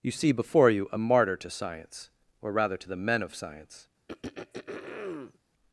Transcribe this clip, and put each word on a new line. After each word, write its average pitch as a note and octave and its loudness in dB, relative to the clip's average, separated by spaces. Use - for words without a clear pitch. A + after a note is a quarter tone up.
You B2+ -2
see D3+ 2
before B2 6
you G2+ 0
a G#2+ -6
martyr A2+ 4
to F2 -12
science, E2+ -12
or G#2+ -6
rather G#2 0
to - -16
the F#2+ -6
men G#2+ -2
of F2 -8
science. D#2 -14